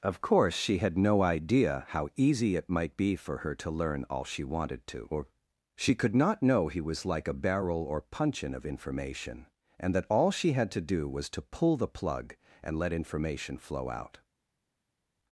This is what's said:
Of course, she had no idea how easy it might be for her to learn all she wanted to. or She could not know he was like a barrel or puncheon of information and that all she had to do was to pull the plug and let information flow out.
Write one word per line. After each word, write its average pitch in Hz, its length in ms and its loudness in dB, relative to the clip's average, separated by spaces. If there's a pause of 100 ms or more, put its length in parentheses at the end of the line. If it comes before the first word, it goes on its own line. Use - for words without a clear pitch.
Of 95 180 -2
course, 131 340 4
she 98 240 0
had 85 180 2
no 101 240 6
idea 85 680 2
how 73 260 -2
easy 120 400 4
it 80 140 -4
might 85 280 0
be 98 180 2
for 73 240 -6
her 76 160 -4
to - 140 -8
learn 78 400 -2
all 67 140 -4
she - 200 -8
wanted 71 440 -4
to. - 240 -10
or 76 160 -2 (500)
She - 160 2
could 110 220 0
not 175 260 4
know 127 260 4
he 82 140 -2
was 78 240 -4
like 82 220 -2
a 82 60 -2
barrel 87 500 0
or 76 180 -2
puncheon 101 540 -2
of 64 100 -10
information 67 800 -6 (340)
and 92 160 0
that 92 120 2
all 139 220 4
she 180 220 0
had 123 200 0
to 101 100 -2
do 80 260 0
was 69 220 -4
to - 120 -8
pull 165 340 0
the 110 120 -2
plug 67 480 -6 (260)
and 80 160 -4
let 85 140 0
information 76 680 -4
flow 65 320 -6
out. 60 300 -10 (1120)